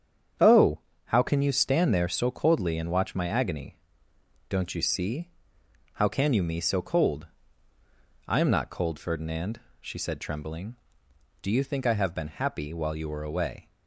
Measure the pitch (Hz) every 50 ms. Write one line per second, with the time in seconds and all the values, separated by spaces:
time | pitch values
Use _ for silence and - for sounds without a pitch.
0 | _ _ _ _ _ _ _ _ 170 214 240 220 123 80 76 - _ _ _ _
1 | _ - - 120 127 - 147 139 139 143 135 - - - 135 156 180 151 104 87
2 | 87 87 - - 120 127 - - - 156 165 131 95 85 80 80 82 85 85 92
3 | 95 - - 92 87 87 98 120 127 95 80 73 67 - - _ _ _ _ _
4 | _ _ _ _ _ _ _ - _ _ - 95 90 - - 85 - - - -
5 | 90 98 120 156 170 _ _ _ _ _ _ _ _ _ _ _ _ _ _ -
6 | 104 101 - - 139 151 131 101 87 82 82 85 - - - 92 - - - 175
7 | 156 92 73 73 80 - _ _ _ - _ _ _ _ _ _ _ _ _ _
8 | - _ _ - _ - - 131 170 156 107 78 - - - - 90 82 78 -
9 | - 87 82 76 80 80 80 80 85 98 113 - - - - _ - - - -
10 | - - 80 71 - - 78 76 73 80 80 82 92 110 123 _ _ _ _ _
11 | _ _ _ _ _ _ _ _ - 98 107 131 139 - 143 135 123 123 110 104
12 | 101 90 92 85 78 73 - - 131 143 - - 76 73 82 82 78 78 80 80
13 | 78 76 76 76 76 76 78 87 85 69 55 - - _ _ _ _